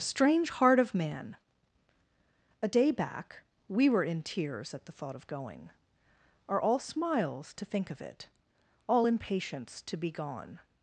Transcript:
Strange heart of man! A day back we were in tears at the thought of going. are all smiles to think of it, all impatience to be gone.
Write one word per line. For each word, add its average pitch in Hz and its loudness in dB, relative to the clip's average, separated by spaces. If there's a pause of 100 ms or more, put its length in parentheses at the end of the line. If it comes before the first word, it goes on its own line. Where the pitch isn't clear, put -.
Strange 311 4
heart 254 6
of 247 0
man! 151 -4 (1300)
A 214 0
day 247 4
back - -6 (260)
we 233 4
were 220 4
in 160 -2
tears 139 -6
at 135 -12
the - -16
thought 135 -10
of 127 -18
going. 123 -12 (800)
are 190 2
all 233 2
smiles 214 -2
to - -10
think 196 -4
of 143 -10
it, - -14 (640)
all 233 4
impatience 190 -2
to - -8
be 160 -4
gone. 143 -10 (220)